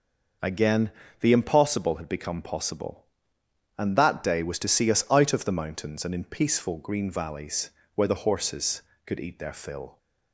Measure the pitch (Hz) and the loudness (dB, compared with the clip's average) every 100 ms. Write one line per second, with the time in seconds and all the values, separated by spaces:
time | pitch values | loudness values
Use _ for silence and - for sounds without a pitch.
0 | _ _ _ _ 92 92 107 110 110 - | _ _ _ _ -6 2 2 4 0 -6
1 | - _ 120 120 - 151 143 - 85 80 | -20 _ 6 6 6 4 6 2 -2 -4
2 | 80 92 - 85 - 80 - 76 82 - | -6 -8 -6 -8 -6 -6 -6 -6 -10 -12
3 | _ _ _ _ _ _ _ - 104 98 | _ _ _ _ _ _ _ -4 0 4
4 | 147 - - 85 85 - 101 - 110 104 | 4 2 0 0 0 -4 0 2 2 2
5 | - 139 143 135 - 90 78 80 73 76 | 4 4 4 2 -2 -2 -4 -8 -10 -8
6 | 87 90 90 - 151 - - 80 - 101 | -6 -6 -8 -4 -2 -2 -4 -8 -6 -4
7 | 98 90 80 73 73 - - _ _ - | -4 -4 -6 -8 -8 -8 -8 _ _ 0
8 | 101 101 214 - - - - - _ _ | 2 2 2 0 -2 -4 -6 -6 _ _
9 | - 101 85 - 76 - - 69 65 _ | -8 -8 -8 -10 -10 -10 -10 -10 -12 _
10 | _ _ _ | _ _ _